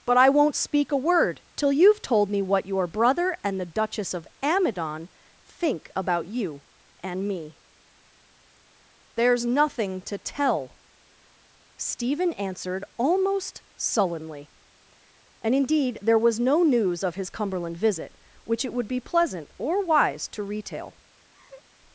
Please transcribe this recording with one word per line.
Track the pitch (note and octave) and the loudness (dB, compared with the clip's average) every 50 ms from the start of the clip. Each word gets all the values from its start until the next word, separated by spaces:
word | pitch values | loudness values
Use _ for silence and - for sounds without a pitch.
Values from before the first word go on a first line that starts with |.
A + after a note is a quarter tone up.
| _ | _
But | - B3 | 2 4
I | B3 C4 C4+ | 6 6 6
won't | C4+ D4 D4 D4+ - | 6 6 4 4 2
speak | - - - - D4 C#4+ - | -2 -4 0 0 0 0 2
a | D4 | 0
word | C4+ B3+ E4 F4+ F4 B3+ F3+ D#3+ - _ _ _ | 0 2 2 2 2 2 0 -2 -6 _ _ _
till | - D4 C#4 | -2 0 0
you've | C#4+ C#4+ F4 G#4 G#4+ - | 4 6 6 6 6 4
told | - - B3 G#3 G#3 F#3+ | 0 2 2 2 2 2
me | G#3 G3+ | 0 -2
what | G3 F#3 G3 F#3+ - | 0 2 0 0 0
your | F#3+ G3 F#3+ F3+ | 0 -2 -2 -2
brother | E3+ E3+ G#3 A#3 B3 C4+ E4+ F4 F#4 - - - | -2 0 2 2 2 2 2 0 -2 -4 -2 -4
and | G3+ F#3+ F#3+ | -4 -4 -4
the | F#3 | -6
Duchess | E3+ - A3 A3 G#3+ - A3 G3 - - | -4 -4 -4 -4 -4 -4 -8 -6 -6 -6
of | E3+ D#3+ - _ _ | -8 -10 -12 _ _
Amidon | - C#4+ E4+ G4 F#4+ C#4 F3 F3+ E3 D3+ D3+ D#3+ E3 - _ _ _ _ _ _ _ | -2 0 2 2 0 0 0 -2 -4 -4 -6 -8 -10 -14 _ _ _ _ _ _ _
think | - - - - A#3 G3+ D#3 _ - - | -20 -8 -2 -2 -2 -2 -2 _ -8 -6
about | F#3 F#3+ F#3 F3 F3 C#3 | -4 -2 0 -2 -2 -2
you | F3+ A3 B3 A3 E3+ D3 D3 _ _ _ _ _ _ _ _ | -4 -4 -4 -4 -4 -6 -10 _ _ _ _ _ _ _ _
and | - F#3+ F3+ F#3 G3 | -10 -8 -6 -4 -4
me." | G#3 G3 F3 D#3 D#3 D3+ _ _ _ _ _ _ _ _ _ _ _ _ _ _ _ _ _ _ _ _ _ _ _ _ _ _ _ _ _ _ _ _ | -4 -4 -6 -8 -12 -16 _ _ _ _ _ _ _ _ _ _ _ _ _ _ _ _ _ _ _ _ _ _ _ _ _ _ _ _ _ _ _ _
"There's | - A#3+ B3 B3 A#3+ A#3 | 0 2 2 2 2 0
nothing | A#3+ B3 C#4+ D4+ D4 - - G#3+ F#3+ F#3 F#3 | 0 2 2 2 0 0 -4 -4 -4 -4 -8
to | - - G3+ | -8 -8 -10
tell," | F#3+ _ - - - C#4+ C4+ G3 D3+ C3 C3 - _ _ _ _ _ _ _ _ _ _ _ _ _ _ _ _ _ _ _ _ | -8 _ -10 -4 -2 0 0 0 0 -4 -8 -14 _ _ _ _ _ _ _ _ _ _ _ _ _ _ _ _ _ _ _ _
Stephen | - - - - - A#3+ B3 C#4+ C#4 F#4 F4+ - | -10 -8 -8 -6 -4 -4 -4 -2 0 0 -2 -2
answered | - G3 F#3+ F3+ - - F#3 F3+ F#3+ F#3 - _ | -2 -6 -6 -6 -6 -6 -6 -6 -6 -8 -10 _
almost | - A#3+ D4 F4+ F#4+ F#4+ G4 G4 G4 - - - - _ _ _ | -2 0 2 2 2 2 0 0 -2 -6 -8 -14 -16 _ _ _
sullenly. | - - - - A#3 G3 F3 E3+ D#3 D#3 D#3+ D3+ C#3+ D3 _ _ _ _ _ _ _ _ _ _ _ _ _ _ _ _ _ _ _ | -8 -6 -2 0 0 0 0 -2 -6 -8 -10 -12 -14 -14 _ _ _ _ _ _ _ _ _ _ _ _ _ _ _ _ _ _ _
And | - A3 B3+ | -2 0 2
indeed | C#4 C#4 A#3+ D#4 D#4 C#4 B3+ A3 G#3 | 2 2 2 2 2 2 0 -2 -2
there | G3+ A3 A3+ A3 | 2 4 4 6
was | A3+ A#3 A3 G#3+ | 4 4 2 4
no | A#3+ B3+ C#4+ E4+ F4+ | 2 2 4 4 4
news | D#4 B3 A#3+ G#3+ F#3 F3 E3+ G3 | 4 4 4 2 2 0 0 -2
of | F3+ - | -4 -4
his | G3 F#3+ - | -4 -8 -8
Cumberland | - - G#3+ G3 F#3+ F3+ F3 E3+ E3+ | -6 -6 -4 -4 -4 -4 -6 -6 -4
visit | E3+ G3 A3 F#3+ E3 C#3+ - - _ _ - - - _ | 0 0 0 0 0 -8 -12 -14 _ _ -20 -20 -18 _
which | - A#3 - - | -4 -4 -2 -2
it | B3+ - | -4 -4
would | B3 A3+ | -4 -4
be | G3+ B3 B3 | -2 -4 -4
pleasant | - - - E4+ E4+ C4+ F#3+ F3 D3+ - - - | -4 0 2 2 2 2 -2 -8 -10 -12 -10 -6
or | G#3 C#4+ F4 G4+ G4 | -4 -2 0 0 0
wise | E4 D#4+ D4 G#3 D3+ C#3 - - | 2 2 4 4 2 0 -6 -12
to | - - - | -10 -8 -8
retail. | G3+ G3 G#3 G#3+ - - E3+ C3 G2+ - - _ _ _ _ _ _ _ _ _ - - C5+ C5 _ _ _ _ _ _ | -6 -6 -6 -8 -8 -8 -10 -10 -10 -10 -14 _ _ _ _ _ _ _ _ _ -20 -20 -20 -20 _ _ _ _ _ _